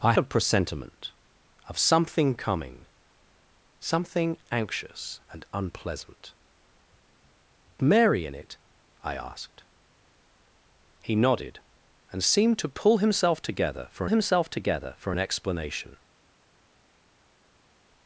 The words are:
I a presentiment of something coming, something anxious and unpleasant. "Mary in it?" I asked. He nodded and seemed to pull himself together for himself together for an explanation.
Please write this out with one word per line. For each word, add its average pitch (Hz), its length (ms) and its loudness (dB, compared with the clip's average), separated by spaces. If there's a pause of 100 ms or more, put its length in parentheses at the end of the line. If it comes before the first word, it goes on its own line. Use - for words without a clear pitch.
I 110 140 4
a 170 40 4
presentiment 87 880 -2 (580)
of - 80 -8
something 160 560 2
coming, 69 500 -4 (960)
something 165 560 -2 (160)
anxious - 720 -6 (100)
and 80 220 -14
unpleasant. - 800 -8 (1500)
"Mary 151 440 4
in 69 100 -8
it?" - 220 -14 (440)
I 73 140 -4
asked. - 480 -12 (1400)
He - 160 -2
nodded 107 440 2 (520)
and 95 100 -6
seemed 220 380 2
to 156 80 -4
pull 214 300 4
himself 180 440 2
together 73 480 -4
for - 180 -4
himself 156 420 2
together 80 460 -2
for - 160 -6
an 90 60 0
explanation. 85 800 -4 (2000)